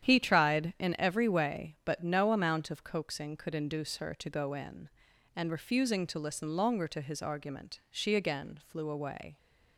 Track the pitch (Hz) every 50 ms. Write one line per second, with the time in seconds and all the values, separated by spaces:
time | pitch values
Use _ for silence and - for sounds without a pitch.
0 | - - 262 247 - - 202 170 151 151 151 156 156 170 - _ 185 180 - -
1 | - 185 180 220 240 226 180 170 151 143 156 - - 160 - _ _ - - -
2 | 170 170 180 190 202 220 226 208 180 165 160 160 156 - 151 - _ - - 165
3 | 151 - - - 151 147 151 - - 170 160 156 147 147 160 156 151 - - -
4 | 160 160 - _ - 156 143 151 143 139 143 143 135 - - 170 175 - _ _
5 | - _ _ _ _ _ _ 175 170 165 165 156 - - 240 254 269 240 220 190
6 | 175 160 - 165 151 151 - - 156 156 156 175 202 240 247 202 165 151 - 160
7 | 139 143 151 - - 143 147 147 - 147 135 - - - - - _ _ - -
8 | - 214 208 208 180 170 147 135 - - - 151 - - - 165 156 151 147 147
9 | 147 139 - - - - 147 _ _ _ _ _ _ _ _